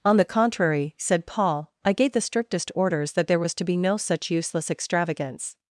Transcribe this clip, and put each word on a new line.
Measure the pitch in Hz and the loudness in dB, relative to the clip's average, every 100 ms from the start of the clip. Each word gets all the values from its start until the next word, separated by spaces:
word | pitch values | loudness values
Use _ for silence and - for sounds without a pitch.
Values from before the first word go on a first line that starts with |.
"On | 202 214 | 4 4
the | |
contrary," | - 226 233 - 170 147 147 - | 4 2 0 2 0 0 -4 -6
said | - 175 - | -2 -2 0
Paul, | - 190 147 151 _ | 0 0 0 -6 _
"I | 196 | -2
gave | 196 269 | 2 2
the | 233 | 2
strictest | 202 226 233 180 - | -2 -4 -2 -4 -4
orders | - 185 160 147 | -2 0 0 0
that | - 165 | -2 2
there | 170 | 2
was | 170 | 0
to | - | -2
be | 175 180 | -2 0
no | 185 208 | 2 0
such | - 170 - | 0 -2 0
useless | 170 165 165 - | -2 0 -4 -4
extravagance. | 160 - 175 170 156 139 - - - _ | -6 -2 0 0 -2 -6 -6 -12 -14 _